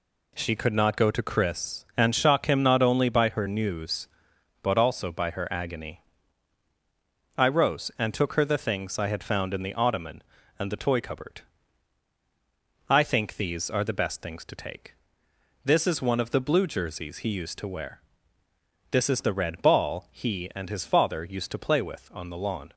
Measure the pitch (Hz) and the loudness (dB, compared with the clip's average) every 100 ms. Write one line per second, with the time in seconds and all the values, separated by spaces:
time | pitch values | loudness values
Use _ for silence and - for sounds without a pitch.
0 | _ _ _ - - 110 123 107 107 - | _ _ _ -6 -2 0 2 4 2 4
1 | 107 - - - 90 87 - - _ - | 2 2 -2 0 0 0 -8 -10 _ 2
2 | 117 113 156 139 - 139 135 127 127 127 | 2 4 4 4 2 2 4 4 4 4
3 | 127 117 113 110 98 104 107 82 80 - | 2 2 2 0 -2 -2 -2 -4 -6 -8
4 | - _ _ _ _ _ - 98 123 - | -10 _ _ _ _ _ 0 4 2 2
5 | 92 82 85 87 87 90 87 82 78 76 | -6 -4 -4 -4 -4 -4 -6 -8 -10 -14
6 | _ _ _ _ _ _ _ _ _ _ | _ _ _ _ _ _ _ _ _ _
7 | _ _ _ - 131 151 131 - - - | _ _ _ 2 2 4 2 0 -10 -4
8 | 113 - 143 - 147 147 - 98 95 - | -4 0 0 2 0 0 -2 -4 -4 -4
9 | 101 104 - 101 95 95 95 - 120 113 | -2 -2 0 0 0 -2 -4 0 0 0
10 | 82 73 _ _ _ _ 101 101 - 127 | -8 -14 _ _ _ _ -6 -2 0 0
11 | - 78 - - _ _ _ _ _ _ | -2 -12 -12 -16 _ _ _ _ _ _
12 | _ _ _ _ _ _ _ _ _ 139 | _ _ _ _ _ _ _ _ _ 4
13 | 147 117 104 - 92 85 - 101 104 98 | 4 0 0 -4 -4 -4 -2 -2 0 0
14 | 87 - 85 80 - - - - - _ | -2 -4 -10 -10 -14 -12 -12 -12 -20 _
15 | _ _ _ _ _ _ 135 156 180 160 | _ _ _ _ _ _ 2 4 4 0
16 | 123 117 113 135 127 170 190 - 85 - | 2 2 2 0 2 2 2 -2 -4 -6
17 | 76 - 113 101 82 - 101 90 71 - | -10 -6 -4 -2 -6 -8 -8 -6 -8 -12
18 | _ _ _ _ _ _ _ _ _ 127 | _ _ _ _ _ _ _ _ _ 0
19 | 120 131 117 95 87 85 151 151 78 85 | 2 0 0 0 -2 2 4 4 2 -4
20 | - - 120 95 87 98 95 101 - 175 | -8 -6 -4 -4 -6 -8 -6 -6 2 2
21 | 104 82 85 95 - - - 151 87 - | 2 -2 -6 -8 -8 -8 0 0 0 -10
22 | - 92 87 87 98 85 73 | -14 -12 -10 -4 -4 -4 -8